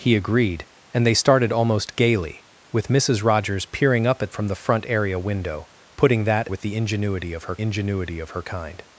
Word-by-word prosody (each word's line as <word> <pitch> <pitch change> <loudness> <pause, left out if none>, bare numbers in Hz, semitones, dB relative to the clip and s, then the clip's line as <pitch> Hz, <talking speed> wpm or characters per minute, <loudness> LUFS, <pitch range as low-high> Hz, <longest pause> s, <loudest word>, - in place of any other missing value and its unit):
He 120 -2 +4
agreed, 105 - 0 0.3
and 120 -1 +3
they 115 - +5
started 120 +1 +5
almost 115 -3 0
gaily, 115 - +1 0.3
with 110 -4 -1
Missus 130 -4 +3
Rogers 105 -4 +1
peering 115 +6 +2
up 130 -2 +1
at 105 - -4
from 105 - -5
the 100 - -3
front 115 +2 -1
area 105 -5 0
window, 95 -5 -6 0.3
putting 120 -7 +4
that 110 0 +1
with 95 0 -7
the 105 0 -6
ingenuity 105 -5 -3
of 80 -1 -9
her 90 - -7
ingenuity 100 -5 -3
of 80 -1 -10
her - - -8
kind. - - -10
105 Hz, 195 wpm, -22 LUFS, 95-115 Hz, 0.3 s, they